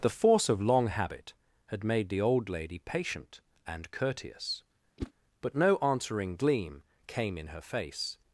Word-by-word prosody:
The - - +4
force 220 -6 +6
of 115 -4 +3
long 125 +3 +5
habit 105 - -5 0.3
had 110 -2 -7
made 110 -3 +1
the 100 0 -1
old 120 -1 +3
lady 85 0 -6
patient 165 - -5 0.3
and 80 0 -9
courteous, 130 0 -4 0.8
but 130 - -4
no 190 +6 +6
answering 110 -9 0
gleam 105 - 0 0.2
came 105 -6 -3
in 80 0 -10
her 80 +1 -12
face. - - -5
110 Hz, 150 wpm, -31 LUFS, 90-130 Hz, 0.8 s, force